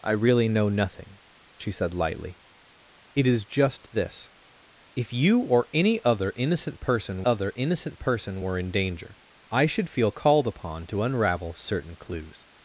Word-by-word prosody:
"I 110 - 0
really 115 +1 +4
know 105 -1 +2
nothing," 100 -2 -3 0.4
she - - -6
said - - -3
lightly. - - -4 0.7
"It 140 -2 +3
is 120 -5 +3
just 140 +4 0
this: - - -4 0.6
if 120 -1 -5
you 175 - +5
or 120 - +3
any 210 +8 +3
other 100 -5 +2
innocent 145 +7 -1
person 100 -7 -2
other 105 -5 +1
innocent 155 +4 -3
person 100 -6 -3
were 95 0 -3
in 90 0 -5
danger, 95 -4 -3 0.3
I 130 +6 +4
should 175 +4 -1
feel 115 -9 +1
called 145 +1 +4
upon 85 -5 -8
to 105 -1 -3
unravel 105 -9 0
certain 85 +1 -5
clues. 80 -2 -12
115 Hz, 155 wpm, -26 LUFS, 95-135 Hz, 0.7 s, you